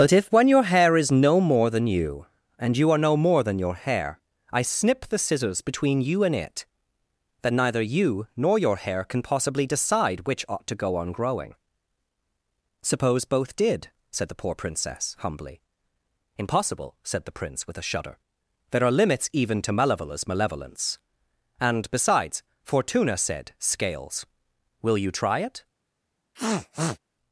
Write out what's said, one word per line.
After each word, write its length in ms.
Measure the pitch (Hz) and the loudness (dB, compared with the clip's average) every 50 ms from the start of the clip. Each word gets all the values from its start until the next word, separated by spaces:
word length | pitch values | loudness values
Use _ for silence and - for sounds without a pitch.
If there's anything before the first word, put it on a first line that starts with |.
But 100 | 143 147 | 6 6
if, 200 | 180 196 196 - | 6 4 4 6
when 160 | 220 226 247 | 4 6 6
your 160 | 269 269 269 240 | 8 6 6 6
hair 340 | 180 180 180 175 170 165 | 4 4 6 6 6 6
is 140 | 165 151 127 | 4 4 4
no 280 | 139 131 139 143 165 185 | 4 6 6 6 6 6
more 300 | 190 165 135 117 113 117 | 4 4 4 4 4 4
than 160 | 113 113 117 | 2 0 0
you, 400 | 117 95 87 80 76 71 71 - _ _ _ _ _ _ | 2 2 0 0 -2 -4 -8 -14 _ _ _ _ _ _
and 180 | _ 120 123 120 | _ -2 0 2
you 140 | 127 151 160 | 2 4 4
are 80 | 156 | 4
no 180 | 151 156 151 151 | 4 4 2 2
more 280 | 151 160 175 175 147 110 | 4 4 4 4 4 2
than 160 | 104 98 95 | 2 0 0
your 160 | 90 87 90 | -2 -2 -4
hair, 440 | - - 139 123 98 76 71 76 _ _ _ _ _ _ _ | -4 -4 -2 -2 -2 -2 -4 -8 _ _ _ _ _ _ _
I 120 | - 123 127 | -2 -2 -2
snip 420 | - - - - 220 262 - - | -2 -2 0 2 0 0 0 -4
the 140 | - 220 202 | -6 -4 -4
scissors 420 | - - 160 135 127 101 92 - | 0 -2 0 0 0 -2 -4 -4
between 400 | - - 131 - - 139 139 135 | -6 -6 -6 -2 0 0 2 2
you 220 | 123 139 170 196 202 | 0 0 0 0 2
and 100 | 180 151 | 0 0
it, 320 | 104 78 - _ - - _ _ _ _ _ _ _ _ _ _ _ _ _ _ _ - | -2 -4 -6 _ -14 -16 _ _ _ _ _ _ _ _ _ _ _ _ _ _ _ -2
then 120 | 120 120 | 0 2
neither 280 | 123 127 123 113 117 113 | 2 2 2 2 0 -2
you 420 | 107 127 180 202 147 104 95 110 _ _ | 0 0 2 2 2 0 -2 -6 _ _
nor 220 | 120 127 175 208 | -2 2 2 2
your 200 | 220 175 117 101 | 4 2 2 0
hair 260 | 95 - 104 92 95 95 | 0 -2 -4 -4 -4 -4
can 180 | _ - 123 | _ -4 -6
possibly 460 | - - 147 135 - 143 131 139 139 | -2 -2 -2 0 0 -2 0 -2 -2
decide 580 | 131 151 135 - - 208 226 202 110 92 87 87 | 0 0 -2 0 0 0 0 0 -2 -2 -4 -4
which 180 | 139 127 - - - | -4 -4 -4 -4 -6
ought 160 | 104 - _ | -8 -8 _
to 160 | - 117 - | -8 -6 -4
go 140 | 104 95 90 | -2 -2 -2
on 160 | 87 85 90 | -2 -2 -4
growing." 420 | 87 117 117 127 131 95 69 53 - _ _ _ _ _ _ _ _ _ _ _ _ _ _ _ _ _ _ _ _ _ _ _ _ _ | -4 -4 -2 -2 -2 -4 -6 -10 -16 _ _ _ _ _ _ _ _ _ _ _ _ _ _ _ _ _ _ _ _ _ _ _ _ _
"Suppose 440 | - - - - - 127 123 127 - | -4 -4 -2 0 2 2 2 0 0
both 300 | _ 135 131 131 - - | _ 0 -2 -2 -4 -2
did," 340 | - 208 233 156 82 - - _ _ _ _ | 0 0 0 0 -2 -6 -16 _ _ _ _
said 180 | - - 98 | -6 -6 -6
the 140 | - - - | -6 -6 -6
poor 140 | - 95 80 | -6 -6 -4
Princess, 600 | - - 90 78 - - - - - - - - - | -4 -6 -6 -6 -6 -6 -6 -6 -8 -10 -10 -8 -6
humbly. 420 | - 90 78 73 73 67 - _ _ _ _ _ _ _ _ _ _ _ _ _ _ _ _ | -6 -6 -6 -6 -12 -14 -16 _ _ _ _ _ _ _ _ _ _ _ _ _ _ _ _
"Impossible," 600 | - 101 - 151 185 208 - - - 71 65 _ _ _ | -8 -6 -2 0 -2 0 -2 -6 -8 -10 -14 _ _ _
said 220 | - - 92 - | -6 -6 -6 -6
the 120 | - - | -8 -10
Prince, 300 | - 92 76 67 - - | -8 -10 -8 -8 -10 -12
with 100 | - 82 | -10 -12
a 100 | 85 - | -10 -8
shudder; 300 | - - 82 71 67 64 _ _ _ _ _ _ _ _ _ _ _ | -6 -6 -6 -6 -8 -16 _ _ _ _ _ _ _ _ _ _ _
"there 120 | - 120 123 | 0 2 2
are 140 | 123 123 | 4 4
limits 320 | 160 220 196 139 123 - - - | 4 4 4 2 0 -2 -4 0
even 280 | 147 123 104 110 104 | 0 0 0 0 -2
to 120 | - - 104 | 0 -2 0
Malevola's 540 | 104 135 143 110 85 82 71 73 - - | 2 2 2 0 -2 -4 -8 -8 -8 -6
malevolence. 680 | - 92 95 107 101 80 71 67 64 - - - - - _ _ _ _ _ _ _ _ _ _ _ _ _ | -4 0 0 0 -2 -2 -8 -12 -14 -10 -6 -6 -6 -6 _ _ _ _ _ _ _ _ _ _ _ _ _
And, 260 | 131 123 117 113 104 - | -2 0 0 0 -2 -4
besides, 500 | - 123 - - 202 143 87 73 - - _ _ _ _ _ | -4 -2 0 2 2 0 0 -4 -10 -12 _ _ _ _ _
Fortuna 540 | - - 135 127 - - 247 220 131 98 | -2 0 0 0 0 0 0 0 2 0
said 340 | - - - 82 71 58 - _ _ | -2 -2 -4 -4 -8 -10 -16 _ _
'Scales.' 680 | - - - - 107 95 80 67 65 76 - - - _ _ _ _ _ _ _ _ _ _ _ | -4 -4 -2 -2 -2 -4 -4 -6 -10 -10 -10 -10 -12 _ _ _ _ _ _ _ _ _ _ _
Will 160 | - 113 110 | 0 0 0
you 140 | 104 98 95 | 2 0 -2
try 300 | 87 - 117 101 107 139 | -2 -2 -2 0 0 -2
it?" 220 | 202 262 _ - _ _ _ _ _ _ _ _ _ _ _ _ _ _ _ - 254 220 220 175 - _ _ - 160 160 104 _ _ _ _ _ _ _ | -4 -6 _ -14 _ _ _ _ _ _ _ _ _ _ _ _ _ _ _ -6 -4 -2 -2 -2 -4 _ _ -4 -4 -4 -4 _ _ _ _ _ _ _